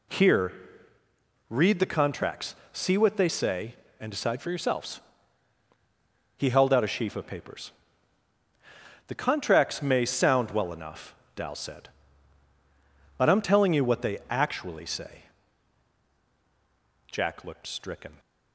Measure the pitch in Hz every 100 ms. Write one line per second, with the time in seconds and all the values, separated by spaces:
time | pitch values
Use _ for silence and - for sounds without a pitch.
0 | _ - 196 113 92 - - - - _
1 | _ _ _ _ _ 117 185 185 190 160
2 | 147 135 90 76 - - - - - 190
3 | 214 214 175 - 113 92 113 - _ _
4 | 110 101 120 123 170 175 247 80 - -
5 | _ _ _ _ _ _ _ _ _ _
6 | _ _ _ _ 135 131 135 127 107 -
7 | 110 104 - 90 - - - _ _ _
8 | _ _ _ _ _ _ - - - -
9 | _ - - 294 - 180 139 - 143 131
10 | 123 - 165 131 85 104 90 82 80 78
11 | - _ _ - 80 76 - 76 - _
12 | _ _ _ _ _ _ _ _ _ _
13 | - - 131 208 208 202 196 151 120 113
14 | 113 101 - 123 147 - 92 80 85 -
15 | - - _ _ _ _ _ _ _ _
16 | _ _ _ _ _ _ _ _ _ _
17 | _ - 87 - 87 82 - - 95 85
18 | 82 78 _ _ _